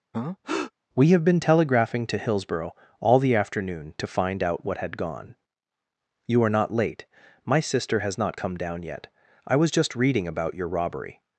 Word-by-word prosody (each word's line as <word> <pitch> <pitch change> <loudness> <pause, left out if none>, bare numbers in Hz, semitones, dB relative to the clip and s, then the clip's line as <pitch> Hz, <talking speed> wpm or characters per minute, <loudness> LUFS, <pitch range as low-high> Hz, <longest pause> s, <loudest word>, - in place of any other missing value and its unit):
We 135 +6 +6
have 185 -3 +6
been 175 -1 +5
telegraphing 125 -8 +3
to 105 - -2
Hillsborough 100 -2 -3 0.3
all 125 +3 +6
the 130 -2 +3
afternoon 95 -7 -3
to - - -4
find 95 -1 -2
out 85 -1 -2
what - - -4
had - - -7
gone." - - -8 0.9
"You 120 0 +4
are 110 - +3
not 110 -1 +1
late. 115 -1 -2 0.4
My 155 - +3
sister 125 -7 -1
has 100 -2 -4
not 110 -4 -2
come 90 -3 -6
down 85 0 -6
yet. 80 - -11 0.4
I 130 - +2
was 160 +1 +3
just 160 -6 +1
reading 120 -7 +1
about 80 0 -4
your 90 -1 -5
robbery. 85 -1 -5
110 Hz, 175 wpm, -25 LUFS, 90-130 Hz, 0.9 s, We